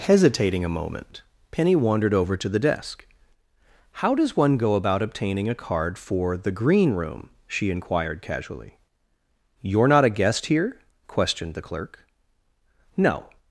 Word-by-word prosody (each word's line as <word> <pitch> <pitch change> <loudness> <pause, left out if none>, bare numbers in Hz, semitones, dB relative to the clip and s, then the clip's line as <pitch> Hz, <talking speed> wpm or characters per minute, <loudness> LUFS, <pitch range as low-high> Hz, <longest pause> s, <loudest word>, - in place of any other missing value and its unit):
Hesitating 110 - +4
a - - -4
moment, 85 +1 -8 0.3
Penny 175 +3 +3
wandered 110 -7 +2
over 95 -1 +2
to 95 +2 -5
the 105 - 0
desk. 150 +7 -2 1.0
"How 265 - +2
does 300 -5 +1
one 145 -4 +4
go 115 -3 +1
about 100 0 +1
obtaining 100 -2 -3
a 120 - 0
card 85 -6 -4
for 90 -3 -3
the 95 +3 -4
Green 145 - +3
Room?" 85 -4 -7 0.2
she 105 - -2
inquired 85 -3 -3
casually. - - -9 0.8
"You're 105 +5 +3
not 145 0 +7
a 125 - +6
guest 105 0 0
here?" 170 +11 0 0.2
questioned - - -2
the - - -9
clerk. - - -11 0.9
"No." - - +1
105 Hz, 145 wpm, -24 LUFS, 95-145 Hz, 1.0 s, not